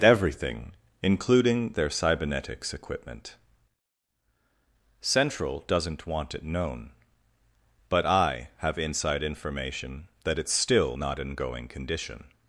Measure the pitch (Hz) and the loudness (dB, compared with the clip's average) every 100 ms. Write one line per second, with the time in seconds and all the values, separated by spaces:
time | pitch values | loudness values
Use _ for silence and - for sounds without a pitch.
0 | 107 113 90 71 71 57 58 - _ _ | 8 8 4 0 -6 -6 -14 -20 _ _
1 | 95 95 - 123 123 117 113 - 76 - | 2 2 6 6 6 2 0 -2 -2 0
2 | 82 80 76 69 - 64 - - - - | 2 2 0 -4 -6 -10 -10 -12 -10 -10
3 | - 58 - - _ _ _ _ _ _ | -10 -16 -18 -20 _ _ _ _ _ _
4 | _ _ _ _ _ _ _ _ _ _ | _ _ _ _ _ _ _ _ _ _
5 | - 131 147 - 71 71 - 87 82 78 | 0 2 0 -2 -4 -6 0 0 0 -8
6 | - 78 73 - 76 87 82 62 57 _ | -6 -6 -4 -8 -4 -2 -2 -6 -14 _
7 | _ _ _ _ _ _ _ _ _ 90 | _ _ _ _ _ _ _ _ _ 2
8 | 80 95 82 62 64 _ 80 78 78 73 | 4 4 4 0 -10 _ -4 -2 -4 -2
9 | 78 73 76 76 78 69 65 - 64 67 | -2 0 -2 -6 -8 -6 -8 -8 -10 -14
10 | 85 _ 82 82 76 - - 120 71 64 | -16 _ -4 -2 -2 -2 4 4 4 -2
11 | 71 67 67 69 65 62 60 - 67 80 | -4 -4 -6 -6 -6 -6 -12 -12 -6 -6
12 | - 55 - _ | -8 -14 -20 _